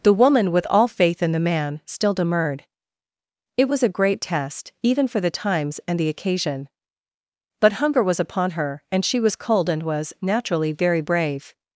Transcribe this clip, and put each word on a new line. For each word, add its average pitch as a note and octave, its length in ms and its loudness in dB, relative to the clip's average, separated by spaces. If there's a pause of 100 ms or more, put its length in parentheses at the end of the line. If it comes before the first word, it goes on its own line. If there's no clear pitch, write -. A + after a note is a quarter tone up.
The G#3 100 6
woman, A3+ 380 4
with F3 180 2
all A3 180 4
faith F3 340 0
in E3 100 2
the D#3+ 80 0
man, D#3 460 -2
still G3+ 300 -2
demurred. E3+ 480 -2 (920)
It C4+ 100 4
was C4 180 0
a A3+ 60 2
great G3 300 0
test, C#3+ 520 -6 (100)
even B3+ 260 2
for A3+ 140 -4
the F3 80 0
times D#3+ 580 -4
and F3 120 -2
the D#3+ 100 0
occasion. D3+ 600 -4 (880)
But G#3+ 140 6
hunger C#4+ 280 0
was F#3 180 0
upon F3+ 320 -2
her D3 300 -6 (100)
and F#3+ 140 0
she B3 140 -2
was A3 160 2
cold F#3+ 340 0
and D#3+ 140 -2
was, D#3 360 -4
naturally, F#3 520 -2
very E3+ 300 0
brave. D3+ 520 -2 (220)